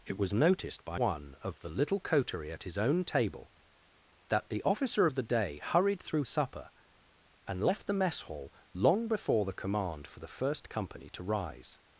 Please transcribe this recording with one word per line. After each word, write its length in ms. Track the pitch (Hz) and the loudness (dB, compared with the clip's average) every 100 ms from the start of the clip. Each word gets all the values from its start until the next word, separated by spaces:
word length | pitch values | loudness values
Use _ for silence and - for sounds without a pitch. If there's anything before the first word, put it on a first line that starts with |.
It 120 | - 98 | -6 -2
was 160 | 95 | 2
noticed 500 | 101 160 190 78 - | 4 4 4 0 -6
by 160 | - 87 | -6 0
one 400 | 117 78 69 69 | 2 0 -6 -8
of 180 | - - | -8 -8
the 80 | 82 | -6
little 320 | 85 147 170 | -2 0 0
coterie 520 | - 156 127 87 76 | 2 2 2 -4 -6
at 100 | 80 | -6
his 160 | 92 87 | -4 0
own 260 | 113 175 | 2 2
table 460 | 180 143 107 76 - _ _ _ _ _ _ _ _ | 2 2 0 -2 -16 _ _ _ _ _ _ _ _
that 200 | 107 - | 0 0
the 140 | 143 | -2
officer 440 | - 208 262 - | 0 2 0 4
of 100 | 170 | 4
the 80 | 131 | 2
day 380 | 113 117 90 73 | 2 2 2 -2
hurried 400 | - 170 202 196 | 2 4 4 -2
through 220 | - 156 135 | -2 -2 0
supper 440 | - 139 - - - - _ - _ _ _ - | 0 -2 -4 -14 -20 -20 _ -20 _ _ _ -6
and 160 | 92 | 0
left 240 | 117 202 - | 2 0 -2
the 80 | |
mess 280 | 202 185 - | 0 0 0
hall 300 | - 76 69 - - | -6 -8 -10 -14 -12
long 340 | 90 117 202 226 | 4 4 4 0
before 360 | 220 - 113 | -2 2 2
the 80 | 95 | 2
command 560 | - 95 104 90 78 73 | -2 -2 0 0 -4 -10
for 120 | - | -14
the 80 | 80 | -14
first 420 | - 135 147 - | -4 -2 -2 -4
company 400 | 110 95 - 67 | -6 -6 -8 -14
to 120 | - | -8
rise. 580 | 90 107 85 64 - - _ | -2 -2 -2 -8 -14 -16 _